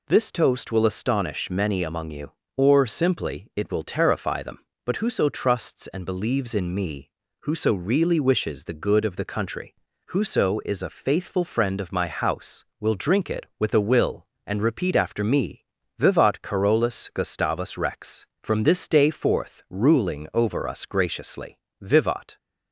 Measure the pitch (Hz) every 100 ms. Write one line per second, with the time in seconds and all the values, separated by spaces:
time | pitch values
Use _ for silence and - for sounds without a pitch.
0 | _ 185 - - 151 127 - 113 110 -
1 | - 107 85 76 - 92 104 95 82 82
2 | 80 73 73 _ _ - 139 143 127 -
3 | 175 175 80 73 98 - 104 87 - 151
4 | 160 82 82 71 65 - _ _ - -
5 | 233 - 147 - 131 123 - - - 95
6 | 87 92 110 135 120 104 87 92 90 71
7 | - _ _ _ - 160 139 98 87 139
8 | 170 170 131 127 - 69 - 78 101 107
9 | 104 90 95 - 95 - - _ _ _
10 | _ 185 214 123 95 104 - 98 87 -
11 | - 156 - 185 175 - 101 98 92 92
12 | 87 - 113 73 - - _ _ 107 101
13 | 139 196 - - - _ 107 110 104 127
14 | 87 85 _ _ - 104 110 - 180 127
15 | 87 - 104 139 87 - _ _ _ -
16 | 147 180 110 - - 101 101 113 120 -
17 | - - 90 - 78 82 90 - 78 -
18 | - - - _ - 107 113 180 - 151
19 | 147 - 131 87 - - _ 95 123 156
20 | 95 73 76 117 117 85 69 67 - 98
21 | 90 - 71 - - _ _ _ 98 147
22 | 101 69 - - _ _ _